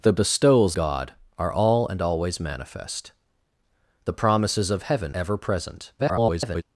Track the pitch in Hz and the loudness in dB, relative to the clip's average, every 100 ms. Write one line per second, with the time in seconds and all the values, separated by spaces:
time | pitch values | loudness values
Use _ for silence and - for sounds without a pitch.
0 | 110 95 101 - 139 131 98 82 78 69 | 2 2 0 4 6 6 4 2 -2 -2
1 | 67 - - - 87 - 110 117 120 92 | -6 -14 -20 -6 -4 2 2 2 0 -2
2 | 87 82 87 85 78 65 - - - - | -2 0 -2 -4 -8 -8 -12 -14 -12 -14
3 | - _ _ _ _ _ _ _ _ _ | -14 _ _ _ _ _ _ _ _ _
4 | - 92 110 107 104 - 92 98 - 143 | -8 0 2 4 2 0 -2 -2 -2 -4
5 | 82 90 90 104 - 92 - 82 - _ | -2 -6 -4 -4 -2 -4 -4 -14 -20 _
6 | - - 113 85 104 85 - | -2 2 0 0 -2 -4 -6